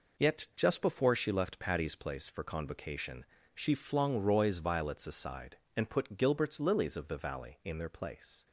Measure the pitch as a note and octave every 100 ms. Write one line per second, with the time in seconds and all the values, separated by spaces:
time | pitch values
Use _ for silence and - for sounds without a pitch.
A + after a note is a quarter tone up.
0 | _ _ D3 - - - F3 - F#3 -
1 | B2+ A#2+ - F#2+ F2+ - - F2 D#2+ -
2 | D#2+ C#2 - - D#2 D#2+ C#2+ C#2+ - C#2+
3 | - B1+ - _ _ - - C#3+ - D3
4 | C#3+ A#2+ G2 G#2 G#2+ F2+ E2 E2+ D2+ C#2+
5 | - - - C2 B1+ - _ - A2 C#3
6 | - G2 C3 D3 D3+ - D3 G#3+ D#2 E2
7 | D2 D2+ C#2+ C2 B1 - E2+ D#2+ E2 -
8 | D#2+ - - - -